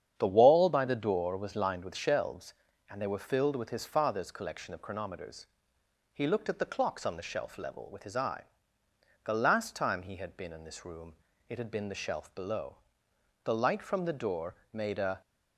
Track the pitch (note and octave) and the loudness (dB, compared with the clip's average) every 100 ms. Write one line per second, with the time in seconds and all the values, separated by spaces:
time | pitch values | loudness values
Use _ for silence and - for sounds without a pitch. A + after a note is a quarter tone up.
0 | _ _ G#2+ G2+ B2 E3 F3+ C#3+ C3 B2 | _ _ 4 10 12 10 6 4 2 0
1 | G#2+ F#2 F2 F#2+ G2+ G#2+ F#2+ F2+ F#2 - | 2 0 0 -4 -4 0 0 0 -6 -4
2 | - C#3+ - B1+ - - _ _ _ G#2 | 2 2 0 -8 -16 -20 _ _ _ -6
3 | G2+ G2+ - C3 C#3+ C#3 A2+ A2+ - D3+ | -4 -4 0 2 2 0 -6 -6 -2 2
4 | D3 G2+ E2+ - F2 - - E2+ - G#2+ | 2 0 -6 -8 -8 -8 -12 -12 -8 -6
5 | G#2 E2+ C#2 - - _ _ _ _ _ | -6 -8 -12 -14 -20 _ _ _ _ _
6 | _ - C#3+ G#3+ - F3 F3+ - B3+ - | _ -4 0 0 -2 -2 -2 0 0 0
7 | A2 E2+ - - - - D#2+ - A#1 G2 | -4 -4 -6 -6 -6 -8 -8 -8 -12 -12
8 | G2+ A2+ C3 - - _ _ _ _ _ | -6 -4 -2 -4 -12 _ _ _ _ _
9 | _ _ - A2 C3 G#3 - - C3+ F#2 | _ _ -2 2 4 4 0 -2 -2 -2
10 | F#2 F#2 F2+ - F2+ D#2+ D#2+ - F2+ E2 | -6 -10 -10 -10 -10 -10 -12 -12 -12 -12
11 | E2 - _ _ _ A#2 A2+ A2 G#2 G2 | -14 -18 _ _ _ -8 -4 -4 -4 -6
12 | - D#2+ - - F#2+ G#2+ C#2 - _ _ | -4 -6 -6 -8 -4 -4 -6 -14 _ _
13 | _ _ _ _ - A2+ B2 G3+ - G3 | _ _ _ _ -2 2 2 0 -2 -2
14 | E3+ C#3+ A2 F2 E2+ - _ A2 G#2+ G2+ | -2 -2 -2 -2 -6 -10 _ -4 -2 0
15 | G2 F#2 _ _ _ | -2 -2 _ _ _